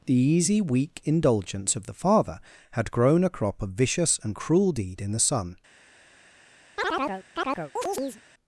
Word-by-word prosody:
The 135 - +1
easy, 170 +11 +4
weak, 140 -3 -1
indulgence 110 - +1
of - - -9
the - - -12
father - - +2 0.3
had - - -4
grown 140 +9 +4
a 185 - +3
crop 100 - -5
of 105 -3 -6
vicious 130 - +2
and 105 -2 -6
cruel 180 - +2
deed 95 - -7
in 100 0 -6
the 110 - -4
son. 90 -4 +2
125 Hz, 135 wpm, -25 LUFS, 100-165 Hz, 0.3 s, easy